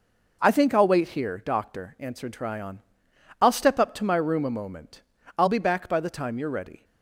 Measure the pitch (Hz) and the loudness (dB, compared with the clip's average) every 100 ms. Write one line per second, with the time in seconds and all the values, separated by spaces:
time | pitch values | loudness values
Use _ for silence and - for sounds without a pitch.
0 | _ _ _ _ 202 285 285 214 196 185 | _ _ _ _ 2 4 2 4 4 4
1 | 165 156 113 92 123 117 - 101 92 - | 2 -4 -6 -6 -2 -4 -4 -12 -14 -12
2 | 131 120 123 110 117 107 98 95 _ _ | -12 -10 -12 -8 -8 -8 -10 -14 _ _
3 | _ _ _ - 233 233 277 254 220 - | _ _ _ 2 2 4 0 2 -2 -2
4 | 208 175 156 160 139 113 98 87 76 - | -2 0 0 0 -2 -4 -8 -12 -16 -20
5 | _ _ - - 185 226 185 180 - 165 | _ _ -10 0 2 2 0 -2 -2 -2
6 | 165 - 127 117 151 120 92 - _ _ | -2 -6 -6 -4 -4 -6 -8 -16 _ _